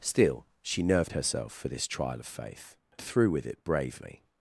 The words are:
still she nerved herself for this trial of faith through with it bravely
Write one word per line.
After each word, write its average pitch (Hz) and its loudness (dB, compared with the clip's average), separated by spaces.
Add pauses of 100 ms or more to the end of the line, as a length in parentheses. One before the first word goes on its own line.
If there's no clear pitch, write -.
still 73 4 (160)
she - -2
nerved 90 4
herself 64 -2
for - -10
this 64 -4
trial 64 -4
of 55 -14
faith - -14 (240)
through 113 4
with 71 0
it - -10
bravely 62 -4 (180)